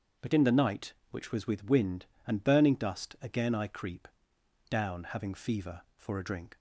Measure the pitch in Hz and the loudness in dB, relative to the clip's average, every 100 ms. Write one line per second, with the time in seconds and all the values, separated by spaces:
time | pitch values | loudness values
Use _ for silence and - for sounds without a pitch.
0 | _ _ 135 156 127 127 127 101 - _ | _ _ 2 4 6 6 4 -2 -12 _
1 | _ - - 110 107 104 101 139 98 90 | _ -12 -6 -6 -2 -4 4 4 4 -4
2 | - _ - 107 139 143 147 135 107 90 | -12 _ -6 -2 4 6 6 4 -2 -6
3 | - - 113 123 117 110 104 - 98 87 | -14 -14 -8 -4 -2 -2 -4 -6 -8 -10
4 | - _ _ _ _ _ _ 113 104 87 | -18 _ _ _ _ _ _ -2 -2 -6
5 | 85 104 101 92 - 107 87 85 _ _ | -8 -8 -8 -6 -4 -4 -6 -12 _ _
6 | - 98 90 92 90 - | -8 -6 -6 -8 -8 -18